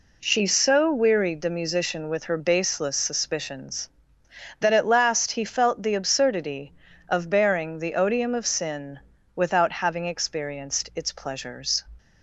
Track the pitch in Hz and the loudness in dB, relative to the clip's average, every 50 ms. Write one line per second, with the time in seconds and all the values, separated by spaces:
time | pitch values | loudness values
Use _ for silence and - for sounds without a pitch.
0 | _ _ _ _ - - - 220 202 185 - - - 269 269 285 311 330 302 233 | _ _ _ _ -2 0 0 2 2 2 2 2 4 4 4 4 4 2 2 4
1 | 226 226 220 214 196 175 165 151 160 170 170 170 170 160 170 175 170 - - 160 | 4 4 4 4 2 0 -2 -2 -4 -4 -2 -2 -4 -2 -2 -2 -2 -2 -6 -8
2 | 156 156 160 160 - - 170 160 147 175 175 180 185 - - - 160 143 139 - | -4 -4 -4 -4 -2 -4 -4 -2 2 2 2 2 2 -2 -4 -4 -4 -4 -2 -2
3 | - - 151 - - - 165 151 - - 139 135 131 - - - - - _ _ | -4 -2 -2 -4 -4 -4 -4 -6 -6 -8 -10 -12 -10 -10 -10 -10 -10 -12 _ _
4 | _ _ _ _ _ _ - - - - - _ - 214 220 220 - 208 233 240 | _ _ _ _ _ _ -20 -20 -18 -20 -6 _ 4 6 6 6 6 6 4 6
5 | 240 233 226 - - - - 233 220 - - 262 247 240 240 - 196 220 208 196 | 6 4 2 0 -2 -2 -2 -4 -4 -2 2 4 4 4 4 0 -2 -2 -2 0
6 | 190 - - - 277 269 214 175 151 151 143 139 143 139 - - - - - - | 0 0 2 4 4 2 2 0 -4 -6 -8 -10 -12 -14 -20 -20 -20 -20 -20 -20
7 | _ - 180 175 170 165 196 202 208 202 190 170 156 160 160 160 165 165 - 175 | _ -2 -2 0 0 2 4 4 4 4 2 2 -2 -4 -6 -4 -4 -2 2 2
8 | 185 202 233 240 240 240 240 233 226 - - - 175 156 151 147 143 139 139 139 | 2 2 2 0 0 -2 -2 -2 -2 -2 -2 -2 -4 -4 -6 -6 -8 -10 -12 -16
9 | - _ _ _ _ _ _ - 180 170 196 180 170 165 - - 185 175 165 170 | -18 _ _ _ _ _ _ -2 0 2 4 4 4 4 2 0 -2 -2 0 -2
10 | 170 175 170 - - - - 156 147 143 143 139 139 139 - - - - - 165 | -6 -6 -4 -4 -6 -4 -4 -6 -6 -4 -6 -8 -8 -6 -6 -6 -6 -6 -8 -6
11 | 160 - - - - 139 135 135 - 123 123 127 131 - - - - - - - | -6 -6 -8 -6 -8 -8 -8 -6 -8 -10 -12 -8 -4 -2 -2 -2 -4 -8 -20 -20
12 | _ _ _ _ | _ _ _ _